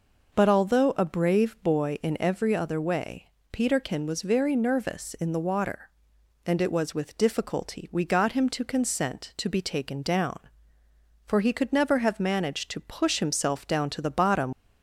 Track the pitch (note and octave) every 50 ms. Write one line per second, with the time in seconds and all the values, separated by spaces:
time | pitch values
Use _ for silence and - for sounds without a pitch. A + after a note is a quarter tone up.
0 | _ _ _ _ _ _ _ - G3+ G3+ G3+ G3 G3 F#3+ A#3+ B3+ C4+ C#4 - -
1 | F#3+ D#3+ - E3+ E3+ E3+ F#3 G#3 A3+ A3+ - _ - E3+ D#3 D3+ D3 D3 D3 -
2 | - D#3+ D#3 - - F3 F#3+ - A3+ A3 G#3+ E3+ E3+ D#3 D#3 D#3 D#3 E3+ F3+ D#3
3 | - - A#1 - - _ _ _ _ _ - - A#3 B3+ C4+ C4+ C4 - F3+ D3
4 | D3+ D3+ D#3+ D#3+ - F3+ A3 B3+ C#4 D4 C#4+ A#3+ A3+ B3 C4 C4 G#3+ - - -
5 | - - - - E3+ E3 E3 E3 D#3+ F3+ F#3+ G3+ G3 - - - - _ _ _
6 | _ _ _ _ _ _ _ _ _ - F3 E3+ F3+ E3+ E3 E3+ D#3+ - - D#3
7 | D3 - - - G#3+ A3+ - - - - - D3 - - - - - - - F3
8 | F3+ - F#3+ F3+ G3+ A3 - C4+ C4 B3+ - - A#3+ - - B3+ B3 - - -
9 | D#3 B2+ C3 - - - - - - F#3+ E3+ F#3+ F#3 - - D3 C3+ - C3+ C#3
10 | C#3 - F3 F#3+ F3 C#3 - - - - _ - _ _ _ _ _ _ _ _
11 | _ _ _ _ _ - - G#3 G3 B3 A#3 - C4+ - - C#4 D4 C#4+ C#4+ B3+
12 | A#3 A3+ G3+ - F#3 F#3 G3 G3 F3+ C#3+ D3 - - _ - D#3 - - - -
13 | D#4+ D#4 - - F3+ D3+ D3 - - C#3+ C#3+ C#3 - - E3 D3+ D3 D3 - -
14 | D3+ D3+ - - F3+ G3 G3+ F3+ C3+ B2+ C3 _ _ _ _ _